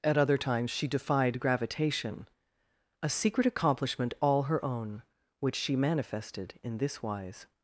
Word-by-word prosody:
At 150 -1 +3
other 145 -1 +6
times 120 -3 -1
she 150 - -1
defied 135 -2 +1
gravitation, 125 -1 -1 0.7
a 150 - -1
secret 225 - +2
accomplishment 135 - +1
all 140 -1 +5
her 155 +2 0
own, 115 -5 -5 0.4
which 135 -2 0
she 140 - 0
manifested 120 - -2
in 115 -2 -5
this 140 +3 -3
wise. 100 -4 -7
135 Hz, 140 wpm, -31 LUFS, 120-145 Hz, 0.7 s, other